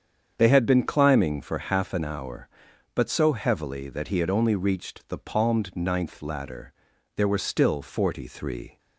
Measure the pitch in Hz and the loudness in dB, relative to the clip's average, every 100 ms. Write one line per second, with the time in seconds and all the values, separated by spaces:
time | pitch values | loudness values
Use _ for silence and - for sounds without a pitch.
0 | _ _ _ - 113 139 117 127 123 - | _ _ _ 2 6 6 6 4 4 2
1 | 143 127 82 73 - 76 - 95 95 92 | 4 6 2 -2 -4 -6 -2 -2 -2 -4
2 | 76 76 65 57 - _ - _ _ - | -4 -6 -8 -10 -16 _ -20 _ _ -2
3 | 117 - 156 117 131 95 73 69 67 65 | -2 2 0 2 -2 -2 -2 -6 -8 -8
4 | 76 90 82 101 117 101 98 95 - - | -2 0 2 2 2 2 0 -2 -6 -18
5 | _ 85 - - 117 113 92 87 90 90 | _ -10 -4 -2 0 0 -2 -4 -2 -2
6 | 85 - 73 73 67 62 60 _ _ _ | -4 -6 -8 -8 -8 -12 -16 _ _ _
7 | _ - 104 101 - - 131 73 71 - | _ -2 0 0 -2 2 2 2 -6 -2
8 | 95 80 64 - 73 62 53 _ _ | -2 -2 -12 -8 -8 -6 -10 _ _